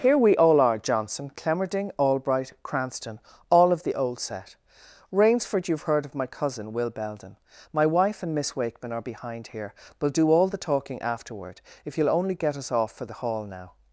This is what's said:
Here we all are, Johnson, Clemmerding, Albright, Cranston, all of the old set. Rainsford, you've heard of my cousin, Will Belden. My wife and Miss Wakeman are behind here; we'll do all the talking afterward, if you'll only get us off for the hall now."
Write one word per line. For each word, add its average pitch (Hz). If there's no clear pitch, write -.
Here 277
we 220
all 160
are, 117
Johnson, 117
Clemmerding, 190
Albright, 135
Cranston, 127
all 175
of 170
the -
old 123
set. -
Rainsford, 214
you've 160
heard 151
of 135
my 135
cousin, 120
Will 120
Belden. 107
My 156
wife 180
and 165
Miss 147
Wakeman 117
are 117
behind 117
here; 107
we'll 143
do 156
all 175
the 190
talking 139
afterward, 107
if 151
you'll 151
only 180
get 151
us 139
off 113
for -
the 113
hall 113
now." 92